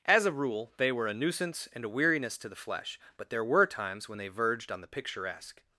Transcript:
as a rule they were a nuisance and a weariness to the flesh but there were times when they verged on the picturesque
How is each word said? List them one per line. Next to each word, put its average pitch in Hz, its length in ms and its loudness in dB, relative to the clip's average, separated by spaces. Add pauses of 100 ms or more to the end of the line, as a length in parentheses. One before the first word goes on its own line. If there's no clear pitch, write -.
as 202 200 6
a 196 60 4
rule 120 460 -2
they 131 140 4
were 117 140 0
a 107 80 0
nuisance 165 600 -2
and 120 120 -8
a 107 40 -4
weariness 139 500 2
to 117 100 -10
the 101 60 -12
flesh - 440 -8 (180)
but - 120 -12
there 113 160 -2
were 175 220 6
times 101 420 -6
when 107 80 -10
they 101 140 -8
verged 113 420 0
on 92 80 -4
the 87 80 -14
picturesque - 760 -8 (160)